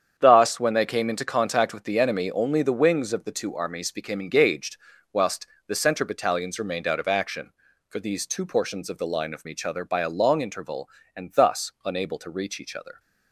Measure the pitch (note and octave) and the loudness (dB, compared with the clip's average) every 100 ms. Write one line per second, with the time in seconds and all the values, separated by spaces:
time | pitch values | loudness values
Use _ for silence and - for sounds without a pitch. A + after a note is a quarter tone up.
0 | _ _ C3+ A#2 A#2 - A#2+ A2 G#2+ A#2+ | _ _ 10 10 8 2 2 2 2 0
1 | A2+ A2 - B2+ A2+ B2 A2 A2+ - G#2+ | -2 -4 -2 0 0 0 0 -4 -4 2
2 | B2+ A2+ A2+ - B2 D#3 C#3 A#2+ D#3+ E3 | 2 0 -2 -2 0 0 0 4 2 2
3 | A2+ A2 G#2 - G#2 - E2+ E2+ F2+ - | -2 -6 -6 -8 -6 -4 -6 -6 -8 -10
4 | - G2+ F#2+ C3 C3 D2 - - - - | -8 -8 0 4 4 2 -8 -14 -20 -20
5 | _ G2+ F#2 - - _ - G2+ D#3 D#3 | _ 0 0 0 -12 _ -8 0 0 0
6 | A2 G2 G2+ F2 F2+ - G2+ E2+ E2+ D#2+ | -4 -2 -2 -2 -4 -6 -6 -4 -2 -2
7 | E2+ G2 F#2 - - _ _ _ _ A2 | 0 0 -2 -8 -12 _ _ _ _ -8
8 | G#2 G2 - - F3+ A#2 - G2 F2 F2 | -6 -6 -6 -6 -2 -2 -2 -8 -10 -6
9 | E2+ E2 D#2 D2+ D#2+ D2+ F2 E2 F2+ F2+ | -4 -2 -4 -8 -12 -8 -6 -6 -4 -2
10 | E2 E2+ A#2 D#3 A#2 F#2+ D#2+ C#2 - - | -2 2 2 2 -2 -10 -10 -10 -10 -20
11 | _ - F2+ - A#2 - - _ G2 F#2 | _ -16 0 4 4 4 -10 _ -6 -4
12 | F#2 D#2 F2 F2 G2+ - - - - - | -6 -6 -8 -6 -6 -8 -10 -12 -12 -20
13 | _ _ _ | _ _ _